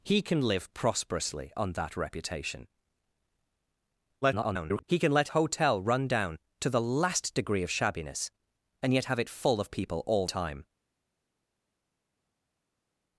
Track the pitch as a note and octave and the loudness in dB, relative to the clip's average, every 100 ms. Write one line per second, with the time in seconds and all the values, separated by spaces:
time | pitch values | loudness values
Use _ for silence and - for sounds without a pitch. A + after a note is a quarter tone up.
0 | - G3+ - E3 B2 F#2+ - - A#2+ - | 4 2 4 2 2 0 -2 -2 0 0
1 | - E2+ - D2 C2+ - G2 F2 D#2+ - | -2 -4 -2 -6 -8 -4 -2 -2 -4 -4
2 | D#2+ E2 - E2 D2 - - _ _ _ | -4 -6 -6 -6 -6 -10 -16 _ _ _
3 | _ _ _ _ _ _ _ _ _ _ | _ _ _ _ _ _ _ _ _ _
4 | _ _ C3+ G2+ A2 F#2 D#2 G2+ - F3 | _ _ 0 2 -2 -2 -2 -4 0 2
5 | E3 C#3+ D3 D#3+ D#3+ - D3+ G#2 G2 B2+ | 4 2 2 2 0 2 2 2 2 0
6 | C3+ A#2+ F#2 D#2+ _ _ C3+ A#2+ A#2 C3 | 2 0 0 -6 _ _ 0 2 2 2
7 | F3+ F3 - - A2 G2+ F2 - A2 E2+ | 0 0 -2 -4 0 0 0 0 0 -2
8 | D2+ C2+ - _ _ _ _ _ C3 C3 | -8 -8 -10 _ _ _ _ _ 2 2
9 | B2+ A#2+ A2+ - D3+ A2 G2+ - F#2+ E2+ | 2 -2 -2 0 2 2 0 -4 -4 -4
10 | - G#2 F2+ F#2+ E2 C#2 - _ _ _ | 0 2 2 -2 -4 -6 -14 _ _ _
11 | _ _ _ _ _ _ _ _ _ _ | _ _ _ _ _ _ _ _ _ _
12 | _ _ _ _ _ _ _ _ _ _ | _ _ _ _ _ _ _ _ _ _
13 | _ | _